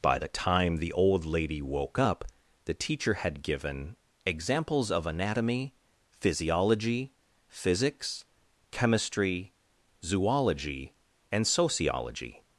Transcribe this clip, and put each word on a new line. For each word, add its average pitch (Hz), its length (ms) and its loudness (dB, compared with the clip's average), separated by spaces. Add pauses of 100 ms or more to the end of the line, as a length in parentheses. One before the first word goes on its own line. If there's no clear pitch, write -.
By 78 180 4
the 78 100 -4
time 90 500 2
the 80 160 -2
old 92 320 4
lady 78 360 -2
woke 69 380 -4
up, 123 260 0 (400)
the - 80 -4
teacher 123 420 -2
had 73 280 -4
given 71 520 -4 (300)
examples 127 680 0
of 85 160 0
anatomy, 117 680 -2 (440)
physiology, 107 920 0 (340)
physics, - 800 -2 (460)
chemistry, 101 800 0 (500)
zoology, 85 920 0 (380)
and 104 160 0
sociology. 62 1000 -2 (140)